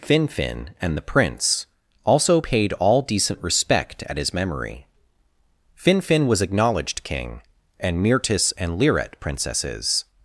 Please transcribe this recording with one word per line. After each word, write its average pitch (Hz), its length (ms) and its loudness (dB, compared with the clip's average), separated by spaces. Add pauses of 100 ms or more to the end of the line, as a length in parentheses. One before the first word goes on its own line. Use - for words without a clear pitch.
Finfin 67 680 -2 (120)
and 82 160 0
the - 60 -4
Prince - 640 0 (380)
also 151 380 4
paid 107 340 0
all 113 280 4
decent 104 420 -2
respect - 640 -2
at - 140 -8
his 71 160 -4
memory. 65 540 -4 (880)
Finfin 170 500 2
was 104 160 4
acknowledged 98 640 0
King, 60 380 -8 (380)
and 87 200 0
Mirtis 107 580 2
and 85 200 -2
Lirette 110 420 0
Princesses. 65 880 -4 (180)